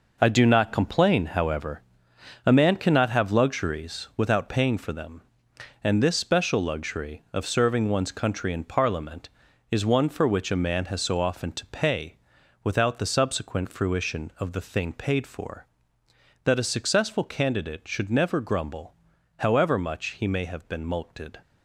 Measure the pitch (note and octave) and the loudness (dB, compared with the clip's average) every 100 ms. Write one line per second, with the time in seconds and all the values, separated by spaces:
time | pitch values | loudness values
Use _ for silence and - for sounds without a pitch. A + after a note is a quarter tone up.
0 | _ _ A#2 A2 A#2+ A#2 A2 - F#2+ - | _ _ 4 6 6 6 4 0 0 2
1 | F#3+ D3 D#2+ F2+ E2 D2+ D#2 D2 _ _ | 4 4 0 0 0 -2 -4 -10 _ _
2 | _ _ - - - B2+ D#3 F#3+ F#3 C#3+ | _ _ -20 -2 4 6 6 2 4 4
3 | B2 A#2+ G2+ G#2+ C3+ - F2 D#2 D#2+ - | 4 2 2 4 2 0 -4 -4 -8 -12
4 | - - A2 G#2 - C3 C3 G#2+ - D#2+ | -10 -4 2 0 0 0 0 0 -4 -8
5 | D#2+ E2 _ _ _ - - _ G#2+ G#2 | -10 -16 _ _ _ -20 -20 _ 2 4
6 | C#3+ E3+ - F3 F3 A#2 E2+ D#2 - E2 | 4 0 0 0 2 -2 -2 -4 -6 -8
7 | D2 D2+ _ G2 - - A#2+ A#2+ G#2+ G2+ | -8 -12 _ -6 -2 0 2 2 0 0
8 | F#2 - A2+ G2+ F#2+ E2+ E2 - C3 F2 | -2 -2 -4 -2 -4 -6 -2 0 0 -2
9 | D2+ D#2+ - _ _ _ _ A2+ G#2 B2 | -8 -14 -18 _ _ _ _ -2 2 2
10 | D3+ - D3 G2 - F#2 F2 F2 F2+ F#2+ | 2 0 0 0 0 -2 0 -2 -2 -6
11 | - F2+ F2+ - F2 - - - D#3 G#2 | -2 0 -2 -4 -10 -10 -14 -4 -2 -2
12 | D#2+ _ _ _ _ _ G#2 G2+ A#2+ A#2+ | -6 _ _ _ _ _ -2 2 0 0
13 | G#2 - C3 - - F#2+ F#2 - F#2+ F2+ | -2 0 0 -2 -4 -4 -4 -4 -2 0
14 | - E2 D#2 - F#2+ F2 - G#2 E2+ - | -2 -6 -10 -8 -6 -6 -4 -4 -4 -6
15 | - C#3 C3 - - - _ _ _ _ | -2 -2 -4 -12 -12 -14 _ _ _ _
16 | _ _ _ _ - B2 A#2+ A#2 - G3 | _ _ _ _ 0 2 0 -4 0 0
17 | G#3+ - - - C3+ A2 D#2+ D#2 - - | 0 -4 -6 -2 0 0 -4 -10 -10 -6
18 | G2+ A#2+ F3 E3 A2 G2 D2+ D#2 - _ | 0 0 0 -2 -2 -4 -4 -10 -14 _
19 | _ _ _ _ A2 B2 E3+ A#2 E2+ D#2 | _ _ _ _ 2 2 2 0 -2 -6
20 | - - G#2 F#2+ E2+ F2 _ E2 D#2+ F2 | -10 -4 -2 -2 -4 -10 _ -8 -4 -4
21 | D#2+ - D#2 - _ _ | -6 -14 -16 -16 _ _